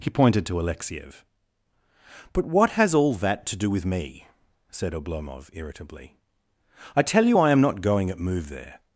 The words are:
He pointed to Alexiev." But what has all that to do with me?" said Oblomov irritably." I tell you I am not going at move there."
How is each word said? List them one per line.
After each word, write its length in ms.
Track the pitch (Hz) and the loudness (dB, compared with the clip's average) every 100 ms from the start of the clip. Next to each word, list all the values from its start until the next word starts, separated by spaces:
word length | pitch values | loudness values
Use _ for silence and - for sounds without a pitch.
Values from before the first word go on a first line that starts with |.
He 80 | - | -4
pointed 360 | - 127 107 85 | 4 4 4 -2
to 120 | 87 | -4
Alexiev." 640 | 85 82 - 76 69 - _ _ _ _ _ _ _ _ _ - - | -4 -6 -10 -12 -16 -20 _ _ _ _ _ _ _ _ _ -20 -8
But 120 | - | -6
what 260 | 170 170 220 | 0 2 2
has 220 | - 214 | 2 2
all 200 | 160 147 | 4 2
that 320 | 104 98 104 | 0 -2 -2
to 100 | - | -6
do 140 | 95 104 | -4 -2
with 160 | 98 | 0
me?" 420 | 90 92 71 64 - _ _ _ _ | -2 -4 -6 -14 -20 _ _ _ _
said 220 | - 90 | -10 -8
Oblomov 560 | 80 78 80 73 65 67 | -8 -8 -10 -10 -14 -16
irritably." 600 | 80 78 - 73 73 65 _ _ _ _ _ _ _ - - | -14 -14 -14 -18 -20 -20 _ _ _ _ _ _ _ -4 -2
I 60 | |
tell 240 | 143 220 233 | 2 2 4
you 120 | 220 | 4
I 140 | 156 | 6
am 80 | 139 | 4
not 220 | 139 101 | 4 0
going 280 | 101 101 92 | 0 2 0
at 100 | 92 | -4
move 300 | 87 90 73 | -4 -4 -6
there." 300 | 67 64 - _ | -14 -16 -20 _